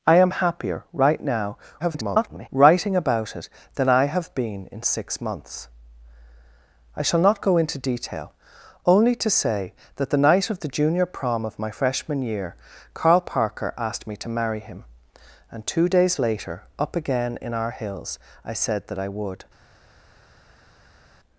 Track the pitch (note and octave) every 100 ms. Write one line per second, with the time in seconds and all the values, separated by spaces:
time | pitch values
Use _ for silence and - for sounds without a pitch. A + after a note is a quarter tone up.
0 | - E3+ F#3 - F3 - G2+ E2 - E3+
1 | C3+ D#3 D3 A#2 G2+ G#2 - - E3 -
2 | G#2+ F3+ A3+ - - C3 C#3+ F3+ G#3 F#3
3 | D3+ A#2 A2 F2+ - - - - C3 B2+
4 | C#3+ E3+ E3 - A#2 G2+ F#2+ G2+ - -
5 | - - A#2 F#2 - - - - - -
6 | - - - - - _ _ _ _ -
7 | D#3 E3 F#3 G#3+ G3+ F3 D#3+ C#3+ C3 A#2+
8 | - E2 D2 _ _ - - - - F#3+
9 | A#3 A#3+ A3 - B2+ G#2 F#2+ _ - -
10 | C#3 C#3 C#3+ F#3+ - F#3+ C#3+ - D3+ F3
11 | F3+ - B2+ A#2 A2 - G#2+ - C3 C3
12 | - C#3+ B2 G#2+ F2+ - - - - -
13 | E3 F3+ F3+ C3+ G#2+ - G#2 - A2+ -
14 | - G#2 A#2 A#2 A2+ G#2+ G#2+ F#2+ - -
15 | _ - - - _ A#2 - - F3 F3+
16 | F3+ - A#2 G#2+ - F2 - - D3+ E3+
17 | D3+ B2 A#2+ A#2+ A#2+ A#2 A2+ A2+ G#2 F#2+
18 | - - - - - A2+ - G#2 - F#2+
19 | G2 G2+ G#2 F#2 - _ _ _ _ _
20 | _ _ _ _ _ _ _ _ _ _
21 | _ _ _